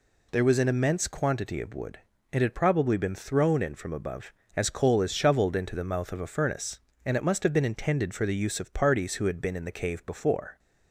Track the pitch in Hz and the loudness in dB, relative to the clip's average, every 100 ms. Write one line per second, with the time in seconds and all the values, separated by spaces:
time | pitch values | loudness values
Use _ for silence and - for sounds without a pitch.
0 | _ _ _ 120 123 127 127 123 131 170 | _ _ _ 2 4 4 4 2 2 0
1 | - - 139 131 101 73 58 67 55 - | -4 -2 -2 0 -4 -6 -6 -8 -10 -12
2 | _ _ _ 131 123 - 175 175 127 107 | _ _ _ 0 0 4 4 4 4 2
3 | 95 95 - 135 156 156 82 71 90 76 | 0 -4 0 2 4 2 0 -6 -8 -6
4 | 67 65 - _ _ - 104 - 131 113 | -6 -10 -14 _ _ -4 -2 2 4 4
5 | 92 - 147 139 95 92 92 85 90 90 | 2 2 2 4 2 0 -4 -6 -4 -4
6 | 87 90 85 - 147 - - - _ _ | -4 -8 -6 -2 -2 -4 -10 -12 _ _
7 | - 123 165 190 170 151 127 107 - 147 | -4 -2 0 0 2 2 0 -2 -2 0
8 | 95 - 104 101 101 - 90 - 143 131 | -2 -2 -2 0 -2 -2 -6 0 2 2
9 | 90 - 101 87 92 90 85 - 90 85 | 0 -2 -2 0 -4 -4 -8 -4 -4 -4
10 | - - 151 - - - _ _ _ | -8 -2 -2 -2 -4 -20 _ _ _